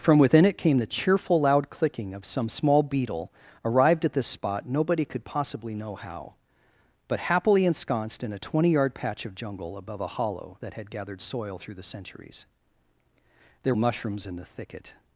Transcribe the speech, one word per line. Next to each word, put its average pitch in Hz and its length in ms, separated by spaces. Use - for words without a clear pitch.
From 151 160
within 151 280
it 202 120
came 143 220
the 113 80
cheerful 185 540
loud 143 280
clicking 104 460
of 101 100
some 117 240
small 147 320
beetle, 123 500
arrived 131 400
at 165 100
this 127 120
spot 101 400
nobody 156 400
could - 180
possibly 113 520
know 107 180
how, 85 400
but - 220
happily 190 380
ensconced 113 560
in 107 100
a 101 60
twenty 165 320
yard 139 240
patch 113 320
of 95 80
jungle 98 420
above 98 240
a 90 160
hollow 98 420
that 107 140
had 107 160
gathered 101 320
soil 104 380
through 107 160
the 90 80
centuries. - 640
There 131 140
mushrooms 107 520
in 90 80
the 90 100
thicket. - 480